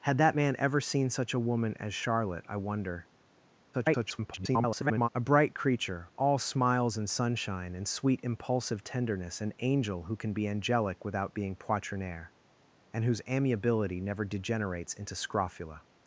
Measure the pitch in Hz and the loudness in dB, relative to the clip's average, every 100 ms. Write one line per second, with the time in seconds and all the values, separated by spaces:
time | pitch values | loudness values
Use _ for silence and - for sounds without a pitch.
0 | - 131 156 147 143 131 139 143 - 143 | 2 4 4 6 2 2 2 2 0 0
1 | 131 127 127 127 117 117 113 - 107 95 | 2 0 -2 0 2 2 0 -2 -6 -4
2 | - 113 104 87 - 101 98 104 92 87 | 0 0 0 -4 -6 -4 -2 -2 -2 -6
3 | - _ _ _ _ _ _ 131 120 143 | -10 _ _ _ _ _ _ 0 2 2
4 | 113 - 110 - 95 127 120 107 139 113 | 0 -4 -6 -4 0 2 2 2 0 2
5 | 117 123 120 147 151 - 139 120 - 87 | 2 0 4 6 6 2 0 2 0 -6
6 | 87 - 139 135 - 135 123 123 120 107 | -10 -2 0 2 0 2 4 4 2 0
7 | 104 - 120 113 - 95 90 90 98 - | -4 0 0 0 -4 -6 -6 -6 -6 0
8 | 135 127 123 113 - 127 - 107 - 127 | 2 2 -2 -6 -2 -2 0 -6 -4 -2
9 | 117 98 87 - 107 - 123 139 104 90 | 0 -2 -4 -4 -6 -2 0 2 0 -4
10 | 85 110 110 104 104 104 98 120 104 90 | -6 -4 -2 -2 -2 -2 2 2 2 -2
11 | 104 98 98 - 98 92 - 104 - 98 | -4 -4 -4 -4 -4 -6 -2 -2 0 -6
12 | 92 82 87 _ _ _ _ _ _ 113 | -6 -8 -14 _ _ _ _ _ _ 0
13 | 117 107 - 131 135 110 117 113 98 90 | 2 0 0 0 2 2 2 2 2 -2
14 | 98 101 101 101 95 113 101 87 85 - | -2 -2 -2 -2 -2 -2 -2 -4 -6 -10
15 | 104 98 - 104 92 - 80 78 _ _ | -8 -8 -2 0 -2 -4 -12 -12 _ _